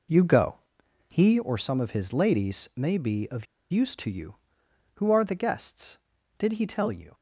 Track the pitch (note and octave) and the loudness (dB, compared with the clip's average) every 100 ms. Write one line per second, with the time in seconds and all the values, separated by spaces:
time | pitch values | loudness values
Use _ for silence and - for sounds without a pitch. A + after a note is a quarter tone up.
0 | - E3 F3 B2+ E2 - _ _ _ _ | 4 4 6 4 4 -4 _ _ _ _
1 | _ - G3+ A#3 E3+ A#2 - C3 A#2 G#2+ | _ 4 4 4 0 -4 -2 -2 -2 -4
2 | F#2 B2+ G#3 B2 G2 F#2+ - - C#3+ G3 | -2 0 2 2 0 -4 -8 -4 -2 -2
3 | A#2+ G#2 G#2+ A#2+ - _ _ G3 B3+ - | -2 -4 -4 -8 -10 _ _ -2 0 -2
4 | - F#2 D#2+ - _ _ _ _ _ _ | -6 -6 -10 -14 _ _ _ _ _ _
5 | G#3 G#3+ G#3+ F#3 A#3 - - - - - | 2 2 2 -2 -4 -4 -10 -12 -16 -16
6 | _ _ _ _ A3 A3 A3 - G3+ F2+ | _ _ _ _ -2 -2 -4 -2 -4 -4
7 | D#2+ - | -14 -20